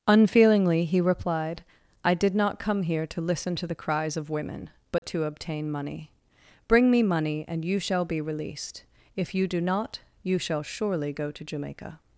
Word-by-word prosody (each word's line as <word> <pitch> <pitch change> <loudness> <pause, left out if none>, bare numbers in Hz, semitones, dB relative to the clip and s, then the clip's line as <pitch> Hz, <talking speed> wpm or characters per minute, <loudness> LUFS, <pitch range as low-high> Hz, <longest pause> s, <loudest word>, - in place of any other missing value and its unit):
Unfeelingly 210 -5 +7
he 180 +3 +2
replied: 170 -2 -1 0.4
"I 175 - +5
did 200 +2 +1
not 205 -1 +1
come 205 -2 -1
here 160 -2 -1
to 170 - -6
listen 175 +1 -2
to 175 - -4
the 170 - -5
cries 155 0 -2
of 155 -1 -6
women, 150 -1 -6 0.2
but 175 - -2
to 165 -3 -2
obtain 150 0 -6
money. 145 +1 -7 0.6
Bring 235 +2 +7
me 240 -1 +6
money, 155 -5 0
and 165 -1 -5
you 195 +3 0
shall 180 -1 0
be 165 -2 -3
released. 150 - -7 0.3
If 185 0 -4
you 190 0 +2
do 175 -1 -2
not, 185 +5 -2 0.2
you 185 -1 0
shall 155 -3 -2
surely 165 -4 -3
go 145 +1 -5
to 150 - -14
Jamaica." 70 - -9
170 Hz, 180 wpm, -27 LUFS, 155-190 Hz, 0.6 s, Unfeelingly